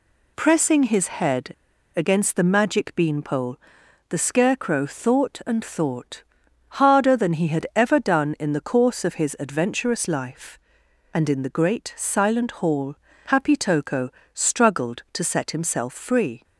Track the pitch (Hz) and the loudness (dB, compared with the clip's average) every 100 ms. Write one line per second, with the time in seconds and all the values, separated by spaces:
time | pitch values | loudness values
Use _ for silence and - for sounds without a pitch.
0 | _ _ _ - 302 320 - 302 247 208 | _ _ _ -2 2 2 4 2 4 0
1 | - - 165 127 - - _ _ _ - | -2 -2 0 0 -4 -20 _ _ _ -4
2 | 156 196 202 - 180 202 208 214 - - | 0 2 2 2 2 2 2 -2 -2 -2
3 | 165 147 147 135 123 127 _ _ _ _ | 0 0 -2 -4 -4 -8 _ _ _ _
4 | _ 170 - - 247 269 - 143 143 - | _ -4 -2 2 2 0 -2 -2 -2 -2
5 | 226 254 285 - - 226 - - 151 123 | 0 2 0 -6 -4 -4 -4 -4 -2 -4
6 | - - _ _ _ _ _ - 277 277 | -12 -20 _ _ _ _ _ 2 6 6
7 | 262 254 190 156 170 160 - - 240 302 | 4 2 2 0 0 -2 -2 0 2 2
8 | 220 165 147 151 151 147 - 240 247 - | 2 2 0 -2 -2 -2 0 2 2 2
9 | 180 - 151 - 143 143 190 - 240 233 | -6 -2 -4 -4 -6 -2 -2 -2 -4 -4
10 | - 147 127 - - - _ _ _ _ | -2 -4 -6 -14 -20 -20 _ _ _ _
11 | _ 165 147 135 131 - 165 233 - - | _ -2 0 0 -2 0 0 0 -8 -8
12 | - 220 202 233 240 - 170 143 135 147 | -2 0 2 0 -2 -2 0 0 -4 -10
13 | _ _ - 269 - 294 - 160 - 135 | _ _ -2 0 2 0 2 0 0 -4
14 | 127 _ _ - - - 233 175 120 120 | -4 _ _ -4 -4 4 2 4 -6 -8
15 | _ - 175 160 - 151 170 - 123 - | _ -6 -2 -2 -4 -6 -4 -4 -6 -8
16 | - 247 170 113 _ | -2 0 0 -6 _